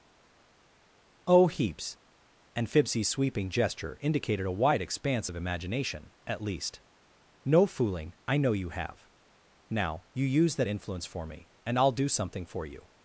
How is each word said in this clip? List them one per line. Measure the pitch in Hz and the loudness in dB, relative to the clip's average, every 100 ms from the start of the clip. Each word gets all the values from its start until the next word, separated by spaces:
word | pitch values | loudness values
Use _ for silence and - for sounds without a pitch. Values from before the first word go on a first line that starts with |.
| _ _ _ _ _ _ _ _ _ _ _ _ - | _ _ _ _ _ _ _ _ _ _ _ _ 6
"Oh, | 180 180 | 8 8
heaps!" | - 110 76 - - _ _ _ _ _ - | 4 -2 -2 -10 -12 _ _ _ _ _ -6
and | 117 | 2
Fibsy's | 151 123 117 104 | 4 4 0 -2
sweeping | - 135 113 95 | 0 0 0 -2
gesture | 120 107 - 78 - | 0 0 -2 -10 -4
indicated | 147 151 - 101 95 | 0 0 0 -2 0
a | |
wide | 92 131 127 | 2 2 2
expanse | 87 - 139 123 - | -2 -4 -2 -2 -4
of | 85 | -6
imagination, | 87 87 90 123 135 78 71 _ - | -4 -4 -4 -4 -4 -8 -14 _ -10
at | 107 | -6
least. | 104 87 - - _ _ _ _ _ _ | -4 -4 -8 -12 _ _ _ _ _ _
"No | 131 160 196 | 4 4 4
fooling; | - 113 90 82 - - | 2 -2 -2 -8 -10 -2
I | 143 | 0
know | 135 | 2
you | 104 87 | 0 -2
have. | 90 80 - - _ _ _ _ _ _ | -6 -8 -10 -20 _ _ _ _ _ _
Now, | 110 87 80 _ | -2 -2 -4 _
you | 131 135 | -4 0
use | 139 165 - | 2 2 2
that | 104 | -2
influence | 104 - 92 - | -2 -6 -8 -8
for | 90 80 | -8 -10
me | 78 - _ 117 | -12 -18 _ -2
and | 123 | 2
I'll | 135 | 2
do | 127 139 | 2 0
something | - 95 95 | 0 -2 -6
for | 87 95 78 | -8 -8 -8
you." | - - _ | -12 -18 _